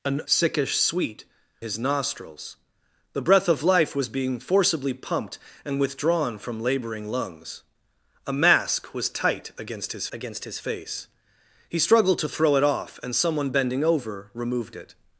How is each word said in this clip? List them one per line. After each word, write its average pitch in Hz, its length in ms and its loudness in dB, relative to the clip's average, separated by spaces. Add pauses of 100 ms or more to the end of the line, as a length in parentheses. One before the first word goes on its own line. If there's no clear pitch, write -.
An 139 220 0
sickish - 520 0
sweet, 151 460 -2 (340)
his 107 200 -8
nostrils; 120 760 -4 (580)
the 135 80 -2
breath 185 260 6
of 139 140 2
life 175 320 4
was 127 160 0
being 131 280 -2
forcibly 156 540 2
pumped 131 460 -4 (260)
and 139 160 -2
withdrawn 139 560 0
from 113 240 -6
laboring 113 500 -2
lungs; 92 520 -6 (640)
a 139 60 -4
mask 143 600 2
was 123 160 -4
tight - 480 -2
against 110 360 -8
his 101 180 -8
against 113 340 -8
his 107 140 -10
face. - 520 -6 (600)
He 170 100 -2
struggled 190 400 6
to 147 100 -2
throw 156 260 4
it 139 80 6
off, 123 400 0
and 127 100 -4
someone 147 360 0
bending 131 340 0
over 110 500 0
removed 120 440 -4
it. 87 180 -14 (240)